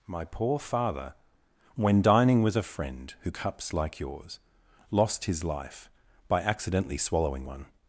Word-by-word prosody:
My 85 -4 -7
poor 130 +6 -2
father, 115 - -3 0.6
when 100 -1 +5
dining 115 +3 +7
with 110 0 +2
a 110 - +2
friend 65 -6 -9
who - - -5
cups - - -6
like 75 0 -3
yours, - - -10 0.5
lost 105 +1 +2
his 90 -5 -2
life, 75 -6 -7 0.4
by - - +2
accidentally 100 -3 -1
swallowing 70 -5 0
one." 70 +1 -13
95 Hz, 145 wpm, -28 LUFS, 75-110 Hz, 0.6 s, dining